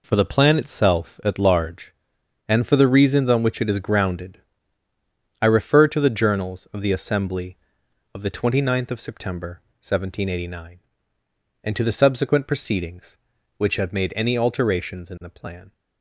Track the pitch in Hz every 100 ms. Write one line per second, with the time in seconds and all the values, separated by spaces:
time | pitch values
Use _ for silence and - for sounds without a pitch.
0 | _ 104 95 - 143 156 - - 101 87
1 | 80 - 104 98 98 87 80 85 - _
2 | _ _ _ _ - 110 120 139 135 135
3 | 139 139 127 120 113 - 110 98 95 104
4 | 95 90 92 - _ _ _ _ _ _
5 | _ _ _ _ 113 110 - 147 151 156
6 | 143 110 110 101 92 92 - 101 101 92
7 | - 104 95 92 92 - _ _ _ _
8 | _ 98 101 - 120 135 135 127 123 123
9 | - - 98 90 87 87 _ _ - 95
10 | 95 98 95 90 87 87 82 90 _ _
11 | _ _ _ _ _ _ - 107 117 -
12 | 143 131 135 143 131 147 - 98 85 87
13 | - _ _ _ _ _ 101 - 95 98
14 | 95 - 117 120 120 120 117 90 - 92
15 | 85 90 87 - - 87 98 _ _ _